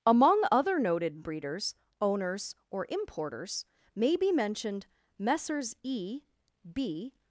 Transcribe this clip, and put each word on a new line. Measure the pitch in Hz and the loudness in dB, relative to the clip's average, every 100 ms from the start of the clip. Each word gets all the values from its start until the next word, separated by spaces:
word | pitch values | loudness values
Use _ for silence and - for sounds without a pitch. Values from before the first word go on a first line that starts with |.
Among | - 233 277 415 415 | 6 8 8 6 4
other | 247 294 359 | 4 2 2
noted | 208 170 165 151 | 2 2 -2 -4
breeders, | 160 156 143 170 - - _ _ | -8 -6 -6 -6 -6 -10 _ _
owners, | 202 202 180 196 - - _ | 0 0 -2 -4 -8 -14 _
or | 196 - | -8 -4
importers, | 381 427 - 151 117 185 - - _ _ | -6 -6 -6 -6 -6 -8 -10 -10 _ _
may | - 240 | 0 0
be | 359 381 | 2 2
mentioned | 339 208 214 214 202 - _ _ - | 2 0 -2 -6 -6 -10 _ _ -6
Messrs. | 202 311 - 294 240 - | -2 -2 -2 -6 -6 -10
E. | 254 254 180 269 _ _ _ _ 170 | -6 -6 -6 -8 _ _ _ _ -10
B. | 170 247 156 247 _ _ | -6 -4 -4 -8 _ _